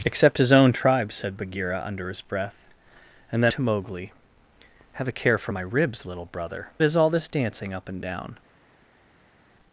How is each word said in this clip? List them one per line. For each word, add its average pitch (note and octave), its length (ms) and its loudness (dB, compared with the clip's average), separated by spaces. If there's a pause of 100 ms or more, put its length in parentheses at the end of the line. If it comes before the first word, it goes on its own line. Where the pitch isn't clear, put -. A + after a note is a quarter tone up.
"Except - 360 4
his B2+ 120 6
own C3+ 220 8
tribe," B2+ 400 0
said G2 240 -4
Bagheera, F#2 480 -6
under F#2 240 -8
his F2+ 120 -10
breath; G2 340 -6 (760)
and A#2 120 2
then A#2 100 4
to C#3+ 100 -4
Mowgli, G2 520 -4 (800)
"Have B2+ 140 -6
a A#2 60 -6
care A#2 240 2
for - 140 -6
my G2 120 -6
ribs, A2+ 440 -2
Little F2+ 200 -10
Brother! E2+ 440 -10 (140)
Is D#3 140 2
all D#3+ 140 4
this E3 180 -2
dancing G#2+ 440 -4
up F#2+ 160 -10
and F#2+ 120 -8
down?" F2+ 360 -8 (1400)